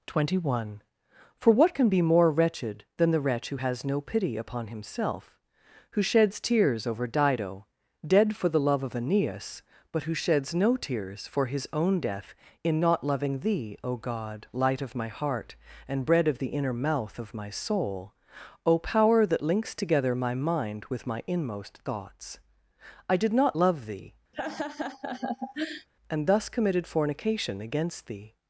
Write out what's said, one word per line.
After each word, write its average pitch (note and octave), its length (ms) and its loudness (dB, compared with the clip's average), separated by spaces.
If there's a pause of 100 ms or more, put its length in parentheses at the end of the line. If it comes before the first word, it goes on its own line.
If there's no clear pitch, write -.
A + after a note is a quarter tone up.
Twenty D#3 440 0
one, G#2+ 300 -4 (560)
For A3+ 160 6
what C4+ 200 6
can B3 160 4
be F#3 120 4
more E3 300 6
wretched C#3+ 540 0 (120)
than E3+ 140 4
the D#3+ 100 2
wretch C3 280 -2
who C#3 80 -4
has C3 300 -4
no C#3 160 -2
pity D3+ 360 -2
upon A#2 320 -6
himself, A2+ 720 -6 (520)
who G#3 120 0
sheds G#3+ 380 4
tears D#3 460 2
over A#2 200 -2
Dido, A2+ 600 0 (400)
dead G#3 300 4
for F3 120 0
the D3+ 120 4
love C#3 220 2
of B2+ 120 -6
Aeneas, B2 680 -2 (280)
but D#3 120 -2
who D#3+ 120 -2
sheds D3 400 0
no G#3+ 220 4
tears G2+ 500 -6
for C3+ 200 -2
his B2+ 260 -4
own F3 260 2
death G#2 360 -6 (280)
in D#3 160 0
not E3 240 2
loving C#3 360 -2
thee, C#3 440 -2
O B2+ 120 -4
God, A2 560 -8
light C3 300 0
of C3+ 140 -8
my A2+ 120 -2
heart, B2+ 480 -4 (320)
and C3+ 180 -2
bread E3 220 4
of C#3 120 0
the C3+ 100 -2
inner C#3 240 -2
mouth B2+ 460 -2
of A2+ 140 -10
my G#2 160 -8
soul, G2+ 640 -4 (520)
O E3 140 6
power A3 460 4
that E3 160 0
links F#3 320 0
together C#3 420 2
my B2 200 -2
mind B2+ 500 -2
with - 220 -6
my A#2 180 -4
inmost B2 540 -4
thoughts? - 600 -10 (680)
I F#3 80 4
did G#3 160 2
not C4 240 2
love D#3+ 320 2
thee, G2 280 -10 (2000)
and D3+ 160 -2
thus G3+ 220 2
committed F#3+ 380 0
fornication D3 720 -2
against D3 460 -4
thee. G#2+ 300 -12 (140)